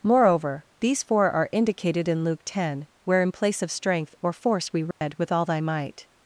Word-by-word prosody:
Moreover, 170 - +4
these 255 +4 +1
four 205 -4 +4
are 160 - 0
indicated 185 -6 0
in 165 -1 +1
Luke 165 -1 -2
ten, 150 -7 -4 0.2
where 185 0 +4
in 180 0 +2
place 205 +2 -1
of 185 - -2
"strength" 165 -3 -2
or 175 0 -1
"force" 205 -1 -1
we 170 - 0
read 155 -3 -5
"with 170 - -2
all 170 0 +2
thy 165 -2 -1
might." 155 -3 -4
170 Hz, 200 wpm, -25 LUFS, 160-195 Hz, 0.2 s, Moreover